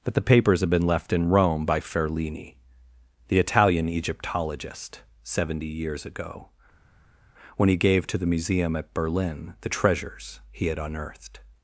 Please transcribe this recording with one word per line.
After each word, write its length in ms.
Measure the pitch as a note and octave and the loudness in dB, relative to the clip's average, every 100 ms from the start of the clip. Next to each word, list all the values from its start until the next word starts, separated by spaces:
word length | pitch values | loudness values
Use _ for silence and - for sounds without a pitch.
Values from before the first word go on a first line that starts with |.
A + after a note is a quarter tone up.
But 120 | - | 0
the 60 | A2 | 0
papers 400 | - B2 A2 F2 | 6 6 6 2
had 80 | F2 | 2
been 180 | F2 E2+ | 2 2
left 260 | E2 - | 0 0
in 160 | F2 E2+ | 0 4
Rome 360 | G2 F#2 D#2 | 4 4 0
by 160 | D#2 D#2+ | 0 -2
Ferlini, 760 | - E2+ D#2 D#2+ D#2 D#2 - _ _ _ - _ _ _ - | -2 -4 -2 -2 -4 -8 -14 _ _ _ -20 _ _ _ 0
the 100 | A#2 | 2
Italian 520 | - A2+ G#2 E2+ E2 | 4 4 4 4 0
Egyptologist, 1120 | E2+ - D#2 - F2 D#2+ C#2+ - - - - _ _ | -4 -6 -8 -6 -4 -4 -6 -10 -14 -18 -20 _ _
seventy 420 | - - E2 D#2+ D#2 | -6 -4 -2 -4 -6
years 400 | D#2 D#2+ D2 - | -6 -6 -6 -10
ago, 420 | F2 E2 E2 - _ _ _ _ _ _ _ _ - - - | -12 -12 -12 -18 _ _ _ _ _ _ _ _ -20 -16 2
when 100 | G2 | 2
he 80 | F#2 | 4
gave 300 | G2 F#2+ - | 4 4 2
to 120 | F#2+ | -2
the 80 | F2+ | 0
museum 480 | E2 E2+ F#2 E2+ | 0 0 0 0
at 200 | D#2+ - | -4 -6
Berlin 600 | - D#2+ F2 F#2 D2 E2+ - | -4 -2 -2 -2 -6 -12 -8
the 80 | - | -6
treasures 720 | - G2+ E2 - - - - - | 0 2 2 -4 -14 -18 -18 -20
he 160 | - E2 | -6 -4
had 100 | D#2+ | -4
unearthed. 600 | D#2 D#2 D2+ - - - - _ | -6 -8 -10 -14 -20 -20 -20 _